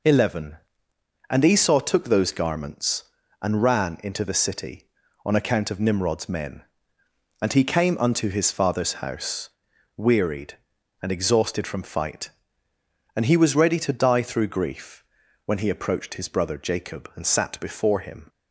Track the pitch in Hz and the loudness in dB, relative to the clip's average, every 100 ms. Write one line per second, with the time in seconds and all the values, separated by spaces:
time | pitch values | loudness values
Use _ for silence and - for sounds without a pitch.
0 | 156 139 107 85 76 80 _ _ _ _ | 6 4 4 0 -8 -14 _ _ _ _
1 | _ _ _ 131 156 202 - 143 - 180 | _ _ _ 4 6 4 4 2 2 -2
2 | 120 104 92 - 82 78 71 - - - | 4 2 2 -2 -4 -2 -8 -6 -6 -6
3 | _ _ _ _ 104 107 123 120 90 82 | _ _ _ _ -2 2 2 2 0 -4
4 | 101 98 95 92 - 87 - - _ _ | -8 -4 -2 -2 -2 -4 -10 -14 _ _
5 | _ _ - 104 - 113 104 95 110 101 | _ _ 0 0 2 -2 0 -2 0 0
6 | 90 80 - 85 71 71 _ _ _ _ | -2 -4 -6 -6 -6 -12 _ _ _ _
7 | _ _ _ _ 107 135 131 170 180 175 | _ _ _ _ 0 2 2 2 0 2
8 | 123 117 107 98 92 - 92 87 85 - | 0 0 -2 0 -2 0 0 0 -4 -4
9 | 69 64 - - - _ _ _ _ - | -8 -8 -10 -10 -12 _ _ _ _ -2
10 | 110 113 87 71 71 - _ _ _ _ | 2 4 2 -4 -12 -18 _ _ _ _
11 | 95 90 92 117 110 - - 95 90 - | -6 -4 2 2 2 -4 -6 -8 -4 -4
12 | 78 - - _ _ _ _ _ _ _ | -4 -8 -16 _ _ _ _ _ _ _
13 | _ - 117 165 160 135 165 165 - 123 | _ -4 2 6 6 4 2 2 -2 0
14 | 131 123 117 120 107 92 82 67 - - | 2 2 0 -2 0 0 -2 -4 -16 -20
15 | _ _ _ _ - 101 104 90 - 95 | _ _ _ _ -4 -2 0 -2 -2 -4
16 | - - 90 95 80 76 - 87 - 76 | -6 -10 -4 -2 -2 -4 -4 -4 -6 -14
17 | - - 85 - 95 - 85 - 107 98 | -14 -8 -2 -2 -2 -6 -10 -2 0 0
18 | - - - _ _ | -4 -16 -20 _ _